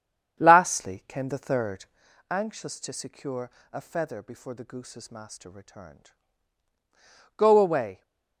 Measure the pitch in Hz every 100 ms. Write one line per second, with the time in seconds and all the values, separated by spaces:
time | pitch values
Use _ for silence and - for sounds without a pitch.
0 | _ _ _ _ 160 170 180 - - 95
1 | - 139 131 139 - 131 110 95 - _
2 | _ _ _ 180 220 - 147 - - 135
3 | 131 - 143 127 123 _ _ 135 - 170
4 | 156 110 101 117 135 123 120 127 123 120
5 | - 113 107 - 90 98 - 107 85 73
6 | - _ _ _ _ _ _ _ _ _
7 | - - - - 214 214 190 156 110 92
8 | _ _ _ _